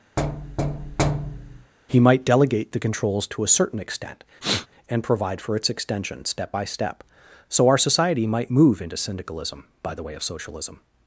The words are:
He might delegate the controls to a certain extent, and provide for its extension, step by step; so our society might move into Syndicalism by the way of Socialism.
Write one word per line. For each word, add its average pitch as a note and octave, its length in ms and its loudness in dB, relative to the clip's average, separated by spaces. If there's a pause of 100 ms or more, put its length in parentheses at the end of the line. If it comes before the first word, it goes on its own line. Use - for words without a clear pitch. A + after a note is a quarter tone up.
(1900)
He B2+ 80 4
might B2+ 260 6
delegate B2 480 2
the - 60 -4
controls G#2 480 -2
to - 160 -8
a G#2 60 0
certain - 320 2
extent, - 440 -12 (640)
and A#2 140 0
provide G2 380 0
for G#2+ 160 -4
its - 120 -2
extension, - 560 -6
step - 280 -6
by G2+ 160 -4
step; - 360 -6 (460)
so - 180 4
our C3 120 8
society D3+ 480 2
might A2 240 -2
move B2+ 320 6
into E2 160 -8
Syndicalism E2 680 -8 (180)
by F2 120 -6
the E2 100 -10
way D2+ 140 -10
of C#2+ 80 -10
Socialism. - 560 -10 (280)